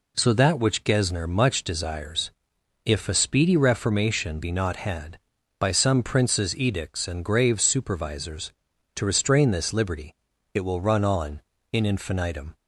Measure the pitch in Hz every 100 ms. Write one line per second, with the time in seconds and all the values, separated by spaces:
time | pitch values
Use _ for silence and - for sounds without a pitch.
0 | _ - 123 110 143 151 110 - - 107
1 | 92 87 82 92 131 - - 80 80 78
2 | 73 80 - _ _ _ _ _ - 107
3 | - 98 - 131 170 175 131 117 120 101
4 | 107 - 85 80 85 90 92 87 104 82
5 | 78 - _ _ _ _ 98 95 131 131
6 | 117 131 123 - 95 - 127 90 76 -
7 | - 87 85 107 127 107 - 135 - 90
8 | 76 73 76 80 - _ _ _ _ -
9 | 101 - - 139 143 87 - 107 101 78
10 | 73 _ _ _ _ 98 92 92 98 110
11 | 101 95 76 73 _ _ _ 117 107 95
12 | - 95 87 76 76 -